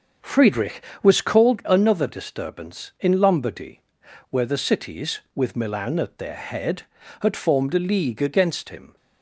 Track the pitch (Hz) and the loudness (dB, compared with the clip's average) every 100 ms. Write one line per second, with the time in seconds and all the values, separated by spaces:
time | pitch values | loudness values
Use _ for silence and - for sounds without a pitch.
0 | _ _ - - 247 120 98 - - - | _ _ -2 4 4 4 -4 -6 -18 2
1 | 196 190 - 214 233 233 - 185 214 185 | 4 4 4 4 6 2 2 4 4 2
2 | 135 - - - 80 78 82 - - _ | -2 -4 -10 -8 -8 -8 -14 -14 -18 _
3 | 180 185 196 170 117 98 - - _ _ | 0 4 4 2 -2 -6 -14 -16 _ _
4 | - - _ 131 120 139 - 226 - 80 | -20 -20 _ -2 -2 -2 0 -2 -2 -10
5 | 80 - _ - 123 120 110 104 101 165 | -8 -10 _ -4 -4 -2 -4 -4 -4 -4
6 | 127 - 85 82 - 101 107 185 - _ | -6 -8 -10 -10 -10 -6 -6 -6 -10 _
7 | - - 214 - - 139 135 180 180 202 | -20 -4 -4 0 0 2 2 -2 -2 -2
8 | 143 117 143 190 180 - - 80 - _ | -2 -2 0 2 0 -2 -12 -16 -18 _
9 | _ _ | _ _